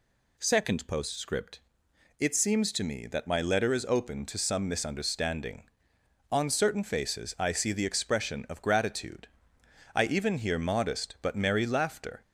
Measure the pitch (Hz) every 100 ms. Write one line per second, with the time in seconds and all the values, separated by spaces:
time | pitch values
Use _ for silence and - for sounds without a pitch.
0 | _ _ _ _ - 226 - 87 - 78
1 | 73 - - 71 - - _ _ _ _
2 | _ _ 147 - 202 220 214 - 90 67
3 | 58 78 85 87 85 95 117 127 - 123
4 | 123 71 71 101 - 95 95 87 78 71
5 | 71 - 82 82 65 50 - _ _ _
6 | _ _ _ 135 147 - 214 202 202 82
7 | 69 - 58 - 90 87 110 101 98 -
8 | - 117 - 71 - 82 107 107 110 -
9 | - - - _ _ _ _ - - -
10 | 117 180 214 120 107 85 82 107 95 65
11 | - - 90 101 98 104 117 127 156 -
12 | - - _